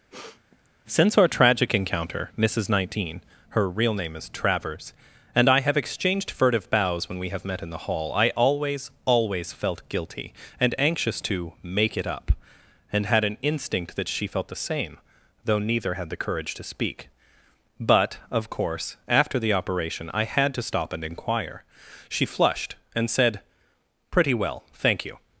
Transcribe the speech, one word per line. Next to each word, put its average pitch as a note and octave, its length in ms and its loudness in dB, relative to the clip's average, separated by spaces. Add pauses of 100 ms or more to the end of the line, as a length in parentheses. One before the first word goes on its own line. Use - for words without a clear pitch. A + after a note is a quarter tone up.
(880)
Since F#3 300 4
our F3+ 80 8
tragic B2 480 4
encounter, F2 640 -2
Missus A2 320 2
Nineteen F#2 520 0 (280)
(her G2+ 200 2
real A2 240 0
name E2+ 220 -4
is D#2+ 140 -10
Travers) E2+ 640 -2 (420)
and B2 140 6
I C3 100 6
have C3+ 180 2
exchanged F#3 540 -2
furtive A#2+ 400 0
bows F2+ 380 0
when F#2 100 -6
we F#2 120 -6
have F#2+ 140 -6
met F#2+ 160 -6
in E2+ 100 -8
the E2 160 -8
hall. D#2+ 260 -4
I A2 180 2
always C#3+ 600 0 (120)
always G#2+ 480 2
felt F#2 360 -4
guilty, - 440 -6 (280)
and B2 180 4
anxious D3 440 0
to F2+ 380 -4
"make G2+ 360 0
it F2+ 100 -4
up," - 240 -6 (600)
and G#2 120 0
had G#2+ 200 4
an G#2 180 -2
instinct C#3 540 -4
that F#2+ 100 -4
she - 220 -4
felt F#2+ 180 -2
the - 80 -12
same, A#2+ 460 -6 (440)
though G#2+ 140 2
neither G#2 360 0
had F2 140 -6
the E2+ 80 -8
courage E2 380 -4
to - 80 -12
speak; - 460 -6 (720)
but, A2 380 4 (120)
of A2 180 -2
course, E2+ 480 -4 (120)
after B2+ 320 2
the A2 120 0
operation F2+ 600 -2
I A2 80 2
had C#3 320 0
to - 80 -4
stop E2 300 -2
and E2 100 -6
inquire. E2 600 -6 (440)
She - 180 -2
flushed, - 500 0 (180)
and A#2 160 0
said, A#2 300 2 (720)
"Pretty D3 220 2
well, E2 280 -2 (100)
thank G#2+ 320 0
you. - 140 -12 (220)